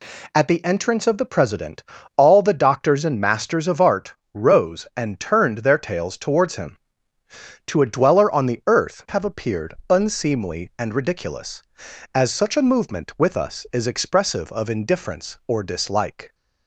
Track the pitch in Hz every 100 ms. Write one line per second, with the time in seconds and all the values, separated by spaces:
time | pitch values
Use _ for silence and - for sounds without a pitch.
0 | - - - 151 143 170 175 202 - 226
1 | 226 208 - - 123 98 78 - _ -
2 | - - 143 202 196 151 139 139 160 143
3 | 160 117 101 110 - 165 160 165 180 95
4 | - _ _ 101 120 185 107 82 - -
5 | 113 98 - 220 165 110 131 151 - 87
6 | 87 - - 147 175 - 78 - _ _
7 | _ _ _ - - - - 165 127 120
8 | 131 180 208 147 131 117 - 226 85 -
9 | - 202 196 - - 90 80 - - 185
10 | 208 - 151 135 95 80 87 - 113 113
11 | 139 180 - - - - _ _ - -
12 | - 131 127 - 208 302 262 254 196 92
13 | 78 - 175 - 69 - - 123 117 117
14 | - 185 196 95 - 110 110 107 107 175
15 | - 80 - - - 113 92 90 - 104
16 | 95 - - _ _ _